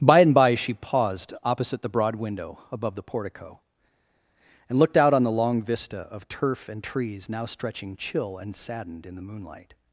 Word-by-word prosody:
By 150 +5 +11
and 160 -5 +8
by 130 -3 +8
she 120 +1 -2
paused 95 -6 -2
opposite 125 +1 -2
the 120 - -4
broad 110 0 0
window 105 -3 -8
above - - -5
the - - -10
portico, - - -9 1.1
and 125 +2 0
looked 160 +1 +5
out 145 0 +8
on 135 - +6
the 120 -2 +2
long 115 +1 +1
vista 105 -4 -5
of 105 -3 -14
turf 135 -3 -3
and 110 -1 -11
trees 105 -3 -6
now 110 +1 -5
stretching 110 -5 -8
chill 95 0 -5
and 100 +1 -11
saddened 95 -7 -9
in 90 0 -14
the 90 - -13
moonlight. 100 -1 -15
115 Hz, 185 wpm, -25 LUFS, 100-125 Hz, 1.1 s, By